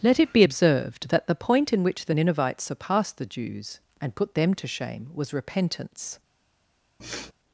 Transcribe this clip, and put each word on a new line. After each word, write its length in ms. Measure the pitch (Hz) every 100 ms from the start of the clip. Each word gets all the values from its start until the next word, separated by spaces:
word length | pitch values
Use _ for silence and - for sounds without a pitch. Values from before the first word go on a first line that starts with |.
Let 160 | 226 254
it 140 | 320
be 100 | 233
observed, 680 | 180 - 170 131 - - -
that 180 | 165 -
the 80 |
point 380 | 165 - 254 294
in 100 | 214
which 220 | 180 -
the 100 | -
Ninevites 540 | 151 170 151 131 -
surpassed 540 | - 135 - 196 202 -
the 80 | 110
Jews, 540 | - 113 104 104 - _ _
and 160 | 139 -
put 180 | 202
them 180 | - 165
to 120 | 190 135
shame, 460 | - 120 113 120
was 180 | 156 143
repentance. 880 | 143 - 190 175 - - - - - _ _ _ _ _ _ _ _ - - - _ _